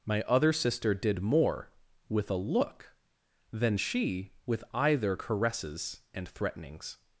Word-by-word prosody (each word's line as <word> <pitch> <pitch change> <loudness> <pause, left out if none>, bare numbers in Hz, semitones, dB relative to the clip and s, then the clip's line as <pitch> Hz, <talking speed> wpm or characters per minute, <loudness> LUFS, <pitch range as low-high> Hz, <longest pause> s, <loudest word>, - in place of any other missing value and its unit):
My 105 0 +1
other 140 +6 +5
sister 120 -8 +1
did 100 -1 -1
more 150 +11 +2 0.4
with 105 -1 -1
a 95 - 0
look, 95 +2 -2 0.6
than 110 -2 +1
she 95 - -1
with 115 -2 -2
either 125 -8 +2
caresses 110 -7 -3
and 90 -2 -8
threatenings. 75 +3 -7
110 Hz, 125 wpm, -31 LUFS, 95-120 Hz, 0.6 s, other